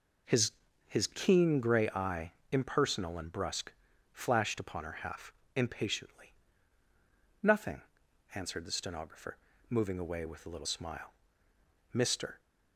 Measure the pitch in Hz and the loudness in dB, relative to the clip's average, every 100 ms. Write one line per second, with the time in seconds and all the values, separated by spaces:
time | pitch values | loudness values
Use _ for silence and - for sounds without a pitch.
0 | _ _ - 123 107 _ _ _ _ 120 | _ _ 2 2 2 _ _ _ _ -2
1 | - - - 180 170 147 117 117 110 98 | -2 0 6 8 8 4 4 4 4 0
2 | 95 85 82 _ _ 139 123 - 139 - | -2 -4 -6 _ _ -2 2 2 2 0
3 | 85 85 82 98 87 - - _ _ _ | -4 -6 -8 -4 -4 -4 -10 _ _ _
4 | _ - - 117 104 - - 85 78 - | _ -6 2 2 2 -4 -6 -8 -8 -8
5 | - - - _ _ - 120 - 107 - | -8 -10 -14 _ _ -2 -2 -2 -4 -4
6 | - - - _ _ _ _ _ _ _ | -8 -20 -20 _ _ _ _ _ _ _
7 | _ _ _ _ 208 214 - 69 - _ | _ _ _ _ 4 4 2 -10 -14 _
8 | _ _ _ 101 87 87 85 - 98 85 | _ _ _ -8 -6 -6 -6 -6 -6 -8
9 | 80 - - - _ _ _ 120 101 90 | -10 -10 -12 -12 _ _ _ 0 2 -2
10 | 85 85 80 80 - 82 71 - 85 76 | -4 -4 -6 -8 -12 -8 -6 -6 -8 -10
11 | - _ _ _ _ _ _ _ _ 117 | -14 _ _ _ _ _ _ _ _ 0
12 | 123 - - - _ _ _ | 2 0 -6 -10 _ _ _